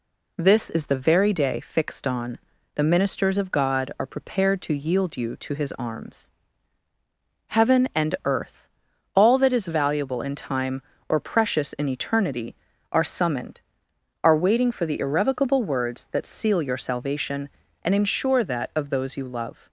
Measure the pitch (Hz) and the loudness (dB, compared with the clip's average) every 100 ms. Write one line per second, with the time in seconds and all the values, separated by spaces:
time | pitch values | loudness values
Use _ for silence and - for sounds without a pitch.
0 | _ _ _ - 175 220 - 165 - 135 | _ _ _ 2 4 4 2 -4 0 0
1 | 143 175 208 175 135 - - - - - | 4 4 4 2 0 -2 -2 -2 -2 -4
2 | 131 123 120 120 _ _ _ - 151 175 | -2 -2 -4 -8 _ _ _ -2 2 2
3 | 196 - 190 190 190 - 135 135 131 - | 0 0 0 0 0 0 0 0 -4 -6
4 | 131 - - - 190 190 - 143 147 190 | -8 -8 -6 0 0 0 -2 -2 0 0
5 | 185 - 117 123 - 143 143 - 120 110 | 0 -4 -6 -6 -6 -4 -4 -4 -6 -6
6 | - - - _ _ _ _ _ _ _ | -12 -18 -20 _ _ _ _ _ _ _
7 | _ _ _ _ _ 220 226 254 254 160 | _ _ _ _ _ 2 4 4 2 0
8 | 156 - 143 131 - - _ _ _ _ | -2 -2 -2 -2 -4 -16 _ _ _ _
9 | _ - 220 262 262 247 180 156 143 147 | _ 4 6 6 2 2 0 0 0 0
10 | 135 123 139 143 - 131 131 131 _ _ | -2 -4 -4 -6 -4 -2 -2 -4 _ _
11 | _ 151 - - 220 - 143 - 143 127 | _ -2 0 0 0 -2 -4 -4 -4 -4
12 | - 226 180 127 113 - _ _ _ - | -2 0 0 -2 -8 -12 _ _ _ 0
13 | 165 - 170 135 - - _ _ _ _ | 0 0 0 0 -6 -16 _ _ _ _
14 | _ _ 165 156 180 233 247 - 160 151 | _ _ 4 4 4 2 2 0 -2 -2
15 | 139 151 220 254 254 269 190 131 120 120 | 0 0 0 0 0 0 0 0 -2 -6
16 | - 147 - - 220 190 139 131 - 123 | -6 -6 -6 -4 0 0 0 -4 -4 -4
17 | 131 147 - 143 143 _ _ _ - 196 | -2 -4 -4 -6 -6 _ _ _ -2 0
18 | 208 - 262 262 170 123 120 156 143 135 | 0 -2 0 0 0 -4 -2 -4 -2 -2
19 | 131 - 131 123 117 - _ | -2 -6 -6 -6 -8 -10 _